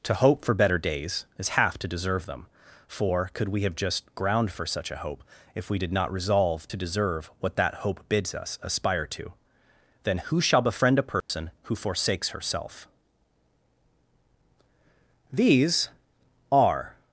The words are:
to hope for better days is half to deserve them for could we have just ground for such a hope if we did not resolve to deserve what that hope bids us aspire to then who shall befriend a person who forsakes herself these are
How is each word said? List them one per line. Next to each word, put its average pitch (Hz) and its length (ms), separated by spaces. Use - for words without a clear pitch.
to - 120
hope 143 280
for 117 100
better 92 260
days 78 460
is - 120
half - 300
to - 80
deserve 87 380
them 65 220
for 92 480
could 101 140
we 101 120
have 95 140
just - 280
ground 101 360
for 87 140
such - 240
a 73 80
hope 73 260
if 92 160
we 104 80
did 90 160
not 95 180
resolve 92 560
to - 100
deserve 90 520
what - 160
that 92 180
hope - 320
bids 104 260
us - 300
aspire 90 440
to - 260
then 92 140
who 160 200
shall 147 220
befriend 127 380
a 131 140
person 82 380
who 113 120
forsakes 95 540
herself - 580
these 165 560
are 95 460